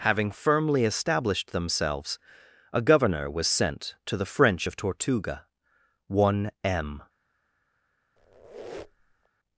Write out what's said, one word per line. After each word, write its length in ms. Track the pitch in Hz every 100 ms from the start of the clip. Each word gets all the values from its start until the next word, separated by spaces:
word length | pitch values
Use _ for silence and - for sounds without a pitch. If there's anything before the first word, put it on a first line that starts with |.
Having 300 | 110 104 104
firmly 520 | - - 151 156 139
established 680 | 113 - - 156 117 92 -
themselves, 640 | 92 87 - 78 71 - - _ - - - _
a 80 | 120
governor 480 | 117 156 117 80 71
was 180 | 78 82
sent 500 | - 95 71 - - -
to 100 | 101
the 80 |
French 420 | 95 - 127 87 -
of 120 | -
Tortuga, 680 | 101 - - 120 78 - _ _ _ _ _ _ _
one 440 | 98 101 101 104 _
M. 400 | 98 90 76 73 - _ _ _ _ _ _ _ _ _ _ _ _ - - 240 247 - - _ _ _ _ _ _